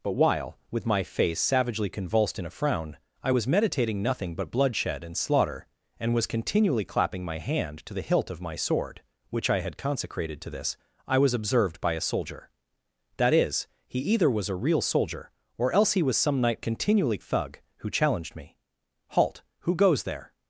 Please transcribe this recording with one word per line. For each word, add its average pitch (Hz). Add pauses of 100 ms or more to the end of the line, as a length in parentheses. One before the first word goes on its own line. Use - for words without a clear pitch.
But 101
while, 104 (140)
with 113
my 101
face 87
savagely 117
convulsed 104
in 92
a 82
frown, 82 (260)
I 131
was 123
meditating 131
nothing 101
but 85
bloodshed 110
and 82
slaughter, 85 (320)
and 117
was 120
continually 123
clapping -
my 80
hand 80
to -
the 95
hilt -
of 85
my 82
sword, 85 (280)
which 117
I 104
had 85
consecrated 82
to -
this, - (300)
I 131
was 139
observed 110
by 85
a 82
soldier, 80 (680)
that 123
is, 98 (200)
he 127
either 180
was 104
a 101
real 131
soldier, 90 (260)
or 123
else 208
he 185
was 131
some 143
night 120
continually 127
thug, 76 (180)
who 110
challenged 101
me. 73 (500)
"Halt! - (200)
Who 180
goes 175
there? 71 (140)